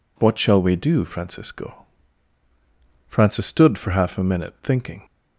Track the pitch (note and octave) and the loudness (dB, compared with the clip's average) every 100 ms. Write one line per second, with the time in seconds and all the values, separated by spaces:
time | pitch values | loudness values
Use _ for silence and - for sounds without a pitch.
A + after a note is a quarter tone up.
0 | _ _ A2 - - G2 F2+ F2 D3 D#3+ | _ _ 0 2 2 4 4 0 0 0
1 | F#2 - F2 - - - - - _ _ | -2 -8 -10 -12 -14 -14 -16 -16 _ _
2 | _ _ _ _ _ _ _ _ _ _ | _ _ _ _ _ _ _ _ _ _
3 | _ - G#2 - - - D#3+ G#2 - F#2 | _ 2 2 2 -4 4 4 4 -2 -2
4 | F2+ - F#2 F2+ - _ - B2+ - G2+ | -2 -2 -2 -2 -4 _ -4 -4 -4 -16
5 | _ _ _ | _ _ _